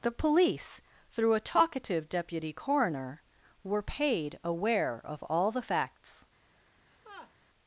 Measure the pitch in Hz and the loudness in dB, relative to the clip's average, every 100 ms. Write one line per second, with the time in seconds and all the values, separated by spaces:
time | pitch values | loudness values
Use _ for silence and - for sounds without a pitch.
0 | 240 - 311 311 339 139 - - _ - | -4 0 4 6 4 2 -8 -14 _ -20
1 | _ - 226 220 - 233 330 262 - 170 | _ 0 2 2 2 4 4 0 -2 -2
2 | 156 175 170 165 156 151 - 285 208 139 | 0 -4 -2 -4 -6 -6 0 2 2 0
3 | 131 147 _ _ _ _ 190 208 202 - | -6 -10 _ _ _ _ -4 -2 -2 -2
4 | 294 202 147 - 170 170 208 220 147 117 | 0 0 -2 -6 -4 -2 0 2 0 -2
5 | 143 151 - 165 196 240 - 170 131 _ | -8 -10 -2 2 2 0 0 0 0 _
6 | - - - _ _ _ _ _ _ _ | -18 -18 -20 _ _ _ _ _ _ _
7 | 440 392 240 _ _ _ | -18 -18 -18 _ _ _